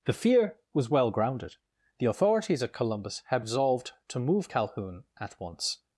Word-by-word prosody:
The - - +2
fear 225 -2 +3
was 140 -6 0
well 130 -6 +4
grounded. 110 +4 -2 0.4
The - - +1
authorities 200 - +2
at 120 - -4
Columbus 105 -4 -4
had 125 -3 0
resolved 125 +3 0 0.2
to 125 - -5
move 175 +9 +1
Calhoun 100 -4 -4 0.2
at - - -11
once. - - -4
125 Hz, 160 wpm, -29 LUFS, 110-180 Hz, 0.4 s, well